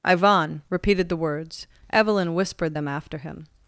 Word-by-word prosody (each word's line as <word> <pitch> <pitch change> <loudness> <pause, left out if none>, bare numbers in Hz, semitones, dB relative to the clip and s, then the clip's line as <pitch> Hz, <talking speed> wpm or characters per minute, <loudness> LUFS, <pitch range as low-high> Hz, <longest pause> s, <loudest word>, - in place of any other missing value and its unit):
Ivan, 180 -4 +4
repeated 185 0 +1
the 175 - -2
words. 160 0 -6 0.2
Evelyn 210 -6 +3
whispered 175 -3 -2
them 150 -1 -5
after 150 +2 -7
him. 155 0 -14
170 Hz, 145 wpm, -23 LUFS, 155-190 Hz, 0.2 s, Ivan